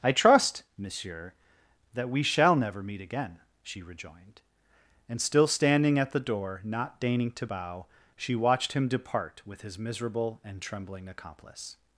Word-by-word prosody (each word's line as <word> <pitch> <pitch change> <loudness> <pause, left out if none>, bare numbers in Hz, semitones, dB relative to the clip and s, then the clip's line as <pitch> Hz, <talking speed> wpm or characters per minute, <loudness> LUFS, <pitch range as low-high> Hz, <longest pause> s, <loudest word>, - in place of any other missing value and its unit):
"I - - +4
trust, - - +6
monsieur, 95 -3 -10 0.6
that 125 +1 -5
we 140 +4 -1
shall 155 +5 +6
never 105 - -2
meet 100 0 -10
again," 85 -2 -8 0.2
she 95 - -12
rejoined. 85 +4 -18 0.7
And 115 0 -6
still 150 +1 +5
standing 145 -1 +4
at 135 0 -1
the 145 - -1
door, 100 -7 -6
not 115 +4 -6
deigning 120 -1 -1
to 125 - -8
bow, 90 -5 -9 0.3
she 125 - -4
watched 125 +2 +2
him 135 -2 0
depart 130 0 -5
with 100 -1 -17
his 105 -2 -13
miserable 115 0 -5
and 95 -2 -14
trembling 95 -1 -11
accomplice. 95 - -15
110 Hz, 155 wpm, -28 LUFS, 95-125 Hz, 0.7 s, trust